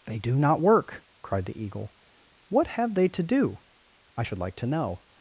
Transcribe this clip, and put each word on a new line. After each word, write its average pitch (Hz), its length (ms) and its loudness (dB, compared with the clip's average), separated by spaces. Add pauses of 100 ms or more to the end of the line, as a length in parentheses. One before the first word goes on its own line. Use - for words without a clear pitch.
"They 110 140 -8
do 120 180 0
not 147 240 4
work," 190 460 2 (160)
cried 95 240 -2
the 95 160 -8
eagle. 104 320 -8 (560)
"What 269 180 2
have 233 280 -2
they 185 140 4
to 185 140 -2
do, 226 360 0 (580)
I 120 60 -2
should 107 180 -4
like 90 180 -4
to 120 100 -4
know? 127 340 -4 (200)